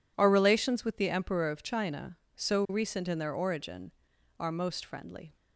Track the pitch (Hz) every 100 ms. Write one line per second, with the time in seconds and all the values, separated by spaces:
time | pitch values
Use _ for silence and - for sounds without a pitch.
0 | _ - 202 196 196 220 - 240 226 -
1 | 190 185 190 180 160 151 - 226 196 143
2 | 127 175 _ - - 202 196 202 220 190
3 | 180 165 151 143 185 160 143 92 95 _
4 | _ _ _ _ 165 165 180 - - -
5 | - - 156 _ _